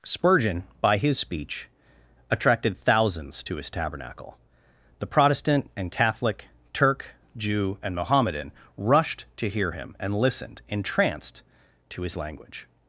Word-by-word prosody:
Spurgeon 110 - +3 0.2
by 105 - +5
his 145 +5 +3
speech 75 -5 -3 0.6
attracted - - +3
thousands 90 -11 +1
to - - -6
his - - -4
Tabernacle. 75 -6 -8 0.6
The - - -6
Protestant 145 -1 +4
and 90 -3 -5
Catholic, - - 0 0.2
Turk, 135 0 +2 0.2
Jew 105 -2 -2
and 95 -3 -5
Mohammedan 85 - +1 0.3
rushed 140 +11 +3
to 110 - -2
hear 100 -4 -1
him 85 - -11
and 95 +1 -3
listened, 125 +4 0
entranced, 105 -2 -1 0.5
to 90 - -8
his 90 -1 -3
language. 75 -5 -10
100 Hz, 125 wpm, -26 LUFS, 85-130 Hz, 0.6 s, by